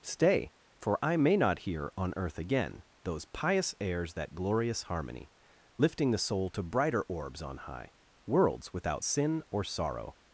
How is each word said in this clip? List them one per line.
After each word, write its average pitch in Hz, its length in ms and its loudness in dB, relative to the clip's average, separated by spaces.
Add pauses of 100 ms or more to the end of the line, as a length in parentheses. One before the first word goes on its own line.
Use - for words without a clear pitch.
Stay, - 480 2 (260)
for 104 260 0
I 160 120 2
may 165 220 6
not 104 220 4
hear 78 360 -4
on 92 220 -2
earth 90 220 -2
again 90 440 -2 (200)
Those 80 220 -4
pious 185 540 0
airs 87 360 -2
that 73 180 -6
glorious 110 500 0
harmony; 64 480 -6 (460)
Lifting 143 320 4
the 113 80 4
soul 95 320 0
to 98 140 -4
brighter 120 400 0
orbs 73 400 -6
on 67 140 -8
high, 64 340 -12 (340)
Worlds 107 480 2
without 80 320 -2
sin 156 480 0
or 104 140 0
sorrow! 60 500 -4 (180)